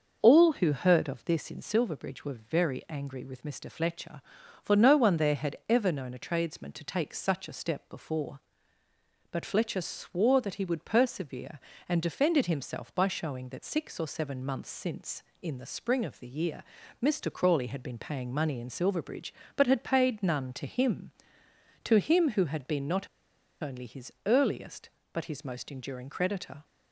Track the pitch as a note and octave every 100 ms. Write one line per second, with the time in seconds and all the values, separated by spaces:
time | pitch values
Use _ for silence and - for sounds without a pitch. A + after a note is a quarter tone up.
0 | _ _ A3+ D4+ E4+ - E3 C#3 F#3 E3+
1 | D#3 C3 - E3 - - - A3 A#3 D3+
2 | C#3+ C3 C#3+ A#2+ A2 D#3+ E3+ C3 - D3
3 | C#3 C3+ C3 C3 D3 - C3+ - E3+ -
4 | - C3+ _ - - - - G3+ A#3+ D4
5 | A3+ E3 D3+ C#3+ D3+ - - A#3+ G#3 C#3+
6 | B2+ B2 - E3+ E3 - C#3+ - C#3+ F#3
7 | D#3 - - F3+ - - - C#3 _ -
8 | - D#3+ C#3+ C#3 _ _ _ _ _ _
9 | _ _ _ E3+ - G3+ A#3 F#3+ - -
10 | - F3 A3+ C4+ G3+ - F#3 E3 - A3+
11 | B3+ - D3+ B2+ B2+ - - - - F3
12 | E3 - D4+ D#4 G3+ D3 - - - -
13 | F#3+ - D#3+ C3 B2+ - - D4+ - -
14 | D#3+ - C#3+ B2+ C3 C3+ - - F3+ C#3+
15 | - - _ _ F3 B2+ B2 - - C4
16 | E3 - B2 C#3 E3+ C3+ - - - -
17 | B3+ D4+ - - F#3 D#3+ B2 C3+ B2+ A#2+
18 | - C#3+ B2 C3+ D#3 B2+ B2 - F3+ F3+
19 | - - - - - - C4 B3+ - C4
20 | B3+ A3 F3+ D3 C3 B2 C3+ - C4 D#3
21 | - _ _ _ _ _ _ _ - A3
22 | - F4 E4 G#3 D#3+ D3+ - D3 C#3 F#3
23 | - _ _ _ _ _ D3 B2+ B2 C#3
24 | B2 _ - C4 B3+ B2+ - - - _
25 | _ - - C#3+ C3+ B2+ - C3+ B2 B2+
26 | C3 - F#3 G3 - D3 - _ _